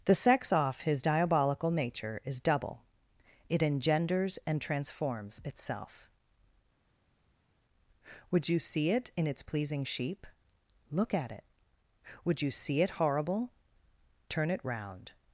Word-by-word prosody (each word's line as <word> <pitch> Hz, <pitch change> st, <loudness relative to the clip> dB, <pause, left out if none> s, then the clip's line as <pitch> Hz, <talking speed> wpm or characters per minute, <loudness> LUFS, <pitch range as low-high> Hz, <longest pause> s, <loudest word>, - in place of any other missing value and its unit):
The 195 Hz, -, +7 dB
sex 250 Hz, +5 st, +7 dB
off 135 Hz, -5 st, +2 dB
his 150 Hz, -5 st, 0 dB
diabolical 155 Hz, -1 st, +2 dB
nature 120 Hz, -9 st, -3 dB
is 135 Hz, -1 st, 0 dB
double. 145 Hz, +1 st, -1 dB, 0.7 s
It 170 Hz, 0 st, +1 dB
engenders 160 Hz, +6 st, +2 dB
and 155 Hz, -1 st, 0 dB
transforms 135 Hz, -6 st, -4 dB
itself. -, -, -6 dB, 2.2 s
Would 175 Hz, -4 st, +2 dB
you 170 Hz, 0 st, +3 dB
see 160 Hz, 0 st, +3 dB
it 245 Hz, +5 st, 0 dB
in 170 Hz, -2 st, 0 dB
its 145 Hz, -, -1 dB
pleasing 150 Hz, -2 st, -3 dB
sheep? 125 Hz, 0 st, -4 dB, 0.7 s
Look 205 Hz, +7 st, -1 dB
at 140 Hz, -, -2 dB
it. 105 Hz, -, -15 dB, 0.8 s
Would 175 Hz, -3 st, 0 dB
you 140 Hz, -, 0 dB
see 145 Hz, +4 st, +3 dB
it 185 Hz, +2 st, +3 dB
horrible? 170 Hz, -, -1 dB, 0.8 s
Turn 155 Hz, +1 st, -1 dB
it 185 Hz, -, -2 dB
round. 105 Hz, -7 st, -8 dB
155 Hz, 125 wpm, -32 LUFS, 135-170 Hz, 2.2 s, The